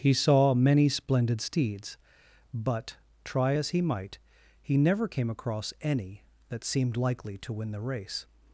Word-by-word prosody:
He 140 0 +5
saw 135 0 +6
many 145 +3 +6
splendid 125 -4 0
steeds, 105 - -3 0.6
but, 115 -1 -4 0.3
try 130 0 0
as 150 0 0
he 175 0 +1
might, 115 - -3 0.4
he 140 - +1
never 195 +10 +3
came 125 -9 -3
across 110 -2 -5
any 110 -10 -3 0.3
that 115 - -9
seemed 125 -4 0
likely 120 -5 -3
to 120 - -9
win 110 0 -6
the 105 0 -8
race. 125 -5 -6
125 Hz, 155 wpm, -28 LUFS, 110-140 Hz, 0.6 s, saw